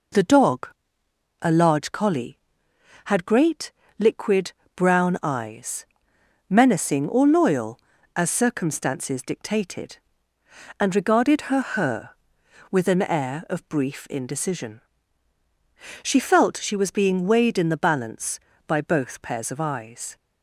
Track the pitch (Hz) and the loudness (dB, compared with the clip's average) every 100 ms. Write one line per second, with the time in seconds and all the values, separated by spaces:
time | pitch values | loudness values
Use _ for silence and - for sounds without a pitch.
0 | _ 208 185 277 202 127 - _ _ _ | _ 0 6 6 6 0 -8 _ _ _
1 | _ _ _ _ 170 165 170 151 - - | _ _ _ _ 0 4 4 2 -4 -4
2 | 208 147 120 _ _ _ _ _ _ - | -2 -2 -6 _ _ _ _ _ _ -20
3 | - 202 - 226 330 311 - _ _ - | -4 -4 2 4 4 0 -12 _ _ 0
4 | 214 - - 190 180 _ _ - 180 180 | 0 0 -2 -2 -2 _ _ -2 2 2
5 | 180 180 156 131 110 113 - - - _ | 2 -2 -4 -4 -6 -12 -12 -12 -14 _
6 | _ _ _ _ _ 202 262 185 - 143 | _ _ _ _ _ 4 6 4 0 -2
7 | 143 247 285 330 294 135 110 117 _ _ | 0 2 4 4 4 0 -4 -10 _ _
8 | _ - 175 - 240 - 165 - 139 131 | _ -4 -2 0 -2 0 -4 -2 -4 -4
9 | - 131 - - - 214 185 - - - | -6 -8 -6 -10 -4 -4 -4 -10 -14 -18
10 | _ _ _ _ _ - - - 202 196 | _ _ _ _ _ -20 -20 -2 0 0
11 | 190 220 254 202 - 269 247 214 147 110 | 2 2 4 0 0 -2 -2 -2 -2 -4
12 | 120 _ _ _ _ _ - 190 185 180 | -10 _ _ _ _ _ -4 -2 2 0
13 | - 165 127 143 - 175 _ 151 135 - | 0 -2 -2 -6 -8 -10 _ -2 -2 -6
14 | - 139 123 143 - 180 113 110 _ _ | -10 -10 -8 -6 -6 -6 -10 -14 _ _
15 | _ _ _ _ _ _ _ _ - - | _ _ _ _ _ _ _ _ -20 -12
16 | - 269 - 359 226 - - 202 196 - | 0 0 4 2 2 -2 -6 -4 -2 0
17 | 196 185 180 233 233 202 165 160 175 147 | 0 0 2 2 2 0 -2 0 0 0
18 | 113 - - - _ _ - 151 147 160 | -4 -10 -10 -10 _ _ -4 -4 0 -2
19 | 127 - - 120 113 135 156 135 110 120 | -2 -12 -8 -8 -8 -6 -6 -6 -10 -16
20 | - - _ _ | -16 -18 _ _